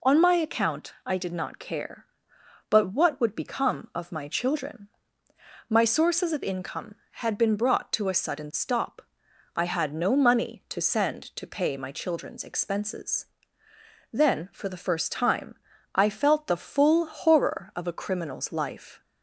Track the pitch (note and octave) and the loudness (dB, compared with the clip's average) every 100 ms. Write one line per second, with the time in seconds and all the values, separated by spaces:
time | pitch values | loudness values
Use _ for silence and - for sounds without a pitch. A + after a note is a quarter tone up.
0 | C4 D4+ F4 F4 D#4+ - F#3 D3+ - - | 6 6 6 4 0 0 -2 -2 -12 -14
1 | - F#3 F3 E3+ D3 - - D#3 - - | -4 -4 -2 -4 -6 -8 -8 -6 -6 -12
2 | _ _ _ _ - - _ G#3+ G#3+ G#3+ | _ _ _ _ -20 -20 _ 4 4 2
3 | - - A3+ - D3+ - C4+ C#3+ - F3 | 2 2 -2 -2 -8 -2 -2 -2 -8 -10
4 | E3+ E3 D3 - B3+ D4+ - - G3+ _ | -8 -8 -6 -2 -2 -2 -4 -12 -20 _
5 | _ _ _ _ - - _ A3 A#3 - | _ _ _ _ -20 -20 _ 2 4 4
6 | E4 E4 E4+ D4+ - F#3 F3+ - - - | 2 2 -2 -2 -2 -4 -6 -10 -10 -18
7 | _ - A#3 G#3 A3+ G#3 B3 A#3 - - | _ -4 -4 2 2 4 2 0 -2 -4
8 | G3 F#3 - C#3+ D3+ - - D3+ - - | -2 -2 -4 -6 -6 -8 -2 -2 -2 -10
9 | _ _ _ _ _ - F3 F3 D3+ D#3 | _ _ _ _ _ -4 -2 -2 -2 0
10 | F3 C#4 C4 A#3+ F3 - _ - - A3 | 2 4 4 4 0 -8 _ -6 -2 0
11 | F3 F2 - - - - F3 C3+ C3+ C#3 | -2 -4 -12 -14 -12 -4 -4 -2 -8 -8
12 | - E3+ C3+ - - - - G3+ G#3 - | -6 -6 -8 -12 -10 -8 -4 -4 -4 -8
13 | - - - _ _ _ _ - - _ | -6 -6 -6 _ _ _ _ -20 -20 _
14 | _ A3+ D4 D3 F3+ - G3 F3+ - D#3+ | _ 2 2 2 -6 -8 -8 -6 -4 -2
15 | - - A#3+ D#3 - - _ _ _ - | -4 -2 0 0 -6 -18 _ _ _ 2
16 | G#3 - C#4+ D4+ - F3 - - D4 E4 | 2 2 2 2 2 -4 0 4 4 4
17 | E4 - - D#4+ F3 - F3 - E3+ E3+ | 0 0 4 6 4 -2 -8 -6 -6 -6
18 | - F#3 D#3+ C#3 - D#3+ C#3 A2 - - | -4 -2 -2 -6 -6 -2 -4 -6 -16 -20
19 | _ _ | _ _